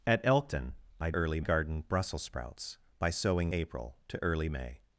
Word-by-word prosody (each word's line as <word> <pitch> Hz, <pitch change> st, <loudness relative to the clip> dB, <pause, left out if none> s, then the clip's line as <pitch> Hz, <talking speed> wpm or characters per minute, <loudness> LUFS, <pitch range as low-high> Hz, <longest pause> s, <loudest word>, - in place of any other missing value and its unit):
At 115 Hz, 0 st, +5 dB
Elkton 130 Hz, -, +4 dB, 0.3 s
I 80 Hz, +1 st, -1 dB
early 80 Hz, -2 st, +1 dB
garden 80 Hz, -1 st, +1 dB
Brussels 95 Hz, 0 st, 0 dB
sprouts -, -, -7 dB, 0.2 s
by 85 Hz, -, +3 dB
sowing 85 Hz, -1 st, +2 dB
April 85 Hz, -2 st, -4 dB
to -, -, -7 dB
early 80 Hz, -2 st, +1 dB
May. 65 Hz, -3 st, -6 dB
80 Hz, 155 wpm, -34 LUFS, 80-90 Hz, 0.3 s, At